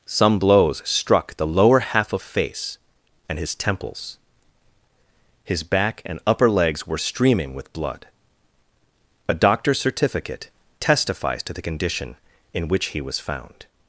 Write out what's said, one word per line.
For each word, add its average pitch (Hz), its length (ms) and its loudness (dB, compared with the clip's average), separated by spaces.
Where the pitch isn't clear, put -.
Some 107 340 2
blow's 95 460 4
struck - 520 0
the 78 100 0
lower 104 320 6
half 110 340 0
of 98 80 -4
face - 580 -6
and 78 100 -6
his 80 160 -6
temples. - 640 -6
His 82 200 -4
back 101 420 -2
and 80 200 -8
upper 113 240 4
legs 85 360 2
were 80 120 -4
streaming 92 560 0
with 67 180 -12
blood. 76 340 -6
A - 60 0
doctor's 107 460 2
certificate - 680 -4
testifies - 640 -2
to - 80 -10
the - 100 -8
condition 80 540 -4
in 82 140 -4
which 92 180 0
he - 140 -6
was 67 200 -8
found. - 460 -10